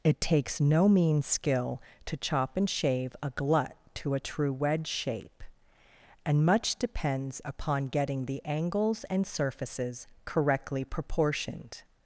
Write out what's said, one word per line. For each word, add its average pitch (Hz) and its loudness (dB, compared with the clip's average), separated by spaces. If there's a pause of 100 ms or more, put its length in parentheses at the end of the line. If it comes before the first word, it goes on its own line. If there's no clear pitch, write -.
It 151 4
takes - 0
no 156 6
mean 165 6
skill 123 -2 (260)
to - -6
chop 135 -2
and 196 2
shave 127 0
a 143 -4
glut 143 0 (200)
to 139 -2
a 135 -2
true 143 -2
wedge 147 0
shape, - -6 (840)
and 151 4
much 190 2
depends 135 -2
upon 139 -2
getting 139 -2
the 135 -6
angles 175 -2
and 190 0
surfaces 127 -6 (180)
correctly 139 0
proportioned. - -4 (220)